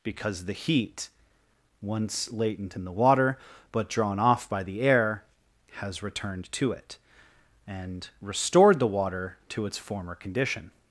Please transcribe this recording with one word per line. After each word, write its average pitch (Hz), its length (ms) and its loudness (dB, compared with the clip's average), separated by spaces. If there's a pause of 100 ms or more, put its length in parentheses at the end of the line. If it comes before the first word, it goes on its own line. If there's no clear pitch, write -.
Because 95 420 -6
the 98 80 -6
heat, - 560 -2 (720)
once 110 500 -4
latent 107 440 -4
in 92 100 -6
the 90 60 -8
water, 131 460 4 (340)
but 110 180 -2
drawn 101 300 0
off 117 300 4
by 98 140 -4
the 95 180 -8
air, 117 420 2 (560)
has 101 240 -8
returned 98 500 -8
to 127 180 0
it, - 260 -10 (720)
and 92 400 -10 (120)
restored 175 600 6
the 127 80 2
water 95 500 -2 (120)
to 110 160 -4
its 98 120 -6
former 90 380 -8
condition. 98 560 -4 (180)